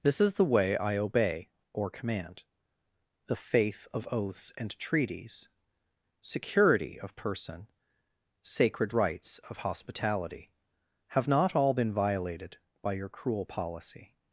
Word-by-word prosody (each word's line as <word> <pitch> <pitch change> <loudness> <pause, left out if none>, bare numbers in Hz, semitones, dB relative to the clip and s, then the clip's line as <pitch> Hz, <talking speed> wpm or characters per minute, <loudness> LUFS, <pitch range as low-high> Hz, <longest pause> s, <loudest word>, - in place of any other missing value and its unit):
This 145 -2 +6
is 205 -1 +6
the 195 0 +5
way 100 - +4
I 105 -1 -1
obey 105 -1 +1 0.2
or 100 -2 -3
command. 95 -7 -6 0.8
The - - 0
faith 105 0 +1
of 110 - -5
oaths 100 -5 -1
and 110 -4 -6
treaties, - - -1 0.7
security - - +3
of - - -12
person, 85 +6 -4 0.7
sacred - - +2
rights - - +2
of - - -11
hospitality, 105 -6 -3 0.6
have 135 -1 +1
not 145 +7 +4
all 140 -3 +5
been 120 -4 +1
violated 100 -4 -2 0.2
by 100 - -2
your 95 0 -6
cruel 110 -5 -3
policy? 85 -4 -6
105 Hz, 125 wpm, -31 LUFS, 95-120 Hz, 0.8 s, This